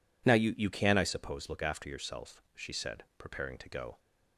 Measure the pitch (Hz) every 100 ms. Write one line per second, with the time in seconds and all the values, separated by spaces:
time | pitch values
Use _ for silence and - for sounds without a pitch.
0 | _ _ 127 113 110 - 101 - 101 101
1 | 87 - - - - 76 78 76 73 67
2 | - 62 - - _ - - - - 55
3 | - _ - - 67 64 - 67 62 -
4 | _ _ _